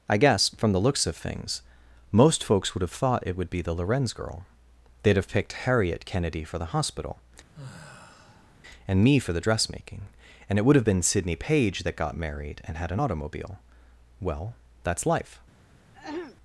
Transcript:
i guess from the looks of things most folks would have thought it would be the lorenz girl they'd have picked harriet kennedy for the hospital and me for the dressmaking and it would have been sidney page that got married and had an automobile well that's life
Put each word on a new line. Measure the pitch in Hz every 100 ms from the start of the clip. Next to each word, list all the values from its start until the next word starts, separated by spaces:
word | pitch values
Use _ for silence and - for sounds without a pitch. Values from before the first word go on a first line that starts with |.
| -
i | 104
guess | 143 104 -
from | - 110
the | 92
looks | 117 143 -
of |
things | - - - - - - - - - -
most | 104 151 160
folks | - 101 -
would | 95
have | 90
thought | - 131 123
it | - 90
would | 87
be | 90
the | 82
lorenz | 85 90 131 123
girl | - - - - _ _ _ _ -
they'd | 104
have | 98 -
picked | 107 -
harriet | - - 127 90 -
kennedy | - 92 85 82
for | 78 82
the | 82
hospital | 156 147 - 78 - _ - - - 131 85 - - - - - - - _ - - -
and | 95
me | 117 143
for | -
the | 85
dressmaking | - 110 - - - 95 101 - - - -
and | 101
it |
would | 117
have | 147
been | 110 95
sidney | - 104 87
page | 82 - 156 110 -
that | 85
got | - 80
married | 78 80 73 73 -
and | - 80
had | 87
an | 98
automobile | 139 80 73 - - 101 - - - - - -
well | 90 73 101 120 - -
that's | 87 85 156
life | 160 - - - - - - _ - - 311 311 -